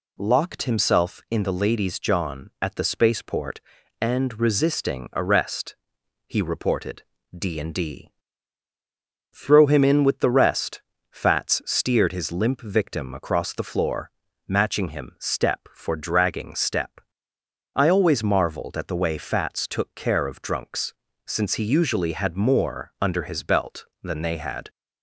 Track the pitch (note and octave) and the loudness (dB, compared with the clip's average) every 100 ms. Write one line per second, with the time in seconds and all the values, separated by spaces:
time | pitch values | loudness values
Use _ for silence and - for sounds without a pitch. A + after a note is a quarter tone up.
0 | _ - G#2 B2+ F3 - - A2 - F#2+ | _ -6 2 2 2 -4 -2 0 4 4
1 | F2 - _ A2+ F#2+ F2+ G#2 A2+ F#2+ - | 2 -4 _ -2 0 0 0 0 -2 -2
2 | - F#2 D#2 C2+ C2 _ G2 - - - | 0 0 0 -8 -14 _ -6 -2 -6 2
3 | A2+ A#2 - D#2 C#2+ - _ _ _ _ | 2 2 -4 -4 -4 -10 _ _ _ _
4 | A2+ B2+ C3 A2 A#2 G2+ D#3+ - - C2 | -2 0 -2 0 0 2 -2 -2 -4 -6
5 | A#1+ - F2+ G2+ - - - - _ _ | -6 -6 2 2 2 -10 -12 -16 _ _
6 | _ _ _ A2+ E2 D#2+ G2 D2+ - - | _ _ _ -2 0 -2 0 0 -4 -12
7 | _ _ _ F2 F2+ D#2 D#2 D#2+ D#2+ C#2 | _ _ _ -6 -4 -2 -4 -4 -4 -6
8 | - _ _ _ _ _ _ _ _ _ | -16 _ _ _ _ _ _ _ _ _
9 | _ _ _ - - D3+ C#3+ D3 C3+ D3 | _ _ _ -16 6 8 8 6 6 6
10 | C#3 - B2+ B2+ G2+ - - - _ _ | 4 2 2 4 4 2 -8 -12 _ _
11 | _ - G2 D#2 - - - - - A#2+ | _ 0 2 2 0 -6 -2 -4 0 2
12 | F2+ F#2 D#2+ F2 A2+ C3+ A2 G2+ - F2 | 2 0 -4 -2 -2 -2 -2 -2 -2 -6
13 | C2 C2 - F2 E2+ - F2 G2 D#2 A1 | -6 -10 -2 0 0 -8 -4 -2 0 -2
14 | - _ _ _ - G2 G#2+ - F2+ D2+ | -6 _ _ _ -2 0 0 -2 -4 -6
15 | A1 _ - - A2 - - - - D#2+ | -12 _ -8 0 0 0 -10 -10 -4 -4
16 | D#2+ F2 F#2 E2 C#2+ - - D#2+ - - | 0 2 2 -2 -10 -6 -4 -4 -6 -12
17 | _ _ _ _ _ _ _ - D3+ F#3+ | _ _ _ _ _ _ _ 2 4 4
18 | F3+ B2+ A2 G2 E2+ D2+ B1+ D#2 D2+ F2 | 4 2 2 2 2 -2 -8 -8 -4 -2
19 | F2 D#2 - G#2 E2+ - - - - - | 0 -2 -2 -2 -2 -6 -6 -4 -6 -4
20 | A#2+ F#2 C#2 C2+ - D2+ A1+ - - _ | 0 0 -2 -6 -6 -6 -6 -10 -10 _
21 | _ _ - - G#2 - G#2+ D3+ D3+ G#2+ | _ _ -10 -4 -2 -2 0 2 2 0
22 | E2+ D#2+ G2 E2 A2+ B2+ D#2+ C2 - _ | -2 -2 -4 0 2 2 0 -4 -12 _
23 | G2 F2 - D#2 - F2 - - - _ | -2 -2 -4 -8 0 0 0 -16 -20 _
24 | F2+ D#2 E2 E2 D2+ B1 - _ _ _ | -8 -4 -4 -4 -6 -8 -12 _ _ _